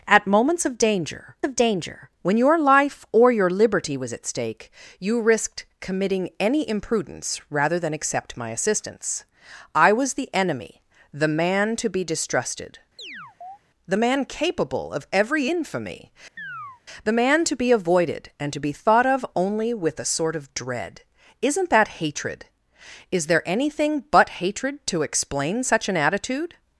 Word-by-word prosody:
"At 205 0 +7
moments 265 - +3
of 275 -7 -3
danger 205 - -1
of 285 -7 -2
danger, 195 - -1
when 185 +6 +2
your 290 +7 +5
life 280 -2 +4
or 245 +3 +7
your 190 -6 +2
liberty 185 - +1
was 125 -3 -7
at - - -12
stake, 115 -4 -6 0.3
you 225 +5 -1
risked 225 -1 +1
committing 190 -1 -3
any 265 +9 +1
imprudence 215 -1 -4
rather 150 +4 +1
than 160 -3 -4
accept 155 -4 -4
my 115 -2 -8
assistance. 210 - -2 0.5
I - - +8
was 260 +4 +1
the 275 - -7
enemy, 175 -9 -2 0.3
the 155 +1 0
man 190 +8 +1
to 230 -1 -1
be 185 -1 -3
distrusted, 160 -3 -4 1.1
the 190 +3 -1
man 250 +4 +1
capable 310 +9 -4
of - - -7
every 250 +9 +2
infamy, 335 -3 -6 0.9
the 215 - +1
man 275 +8 +4
to 305 -2 0
be 250 0 0
avoided, 180 -6 +2
and 145 0 -6
to 145 - -7
be 145 0 -3
thought 225 - +4
of 265 -1 +1
only 215 +6 -1
with 160 -8 -4
a - - -9
sort 160 0 0
of 140 -4 -9
dread. 125 - -7 0.4
Isn't 335 +8 0
that 220 -3 +6
hatred? 155 -4 -7 0.6
Is 175 -4 -1
there 160 -3 +2
anything 295 - -1
but 175 - +7
hatred 265 +10 -5
to 170 -6 0
explain 150 - -1
such 225 -3 +2
an 190 - 0
attitude?" 255 - -1
205 Hz, 155 wpm, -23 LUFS, 165-255 Hz, 1.1 s, I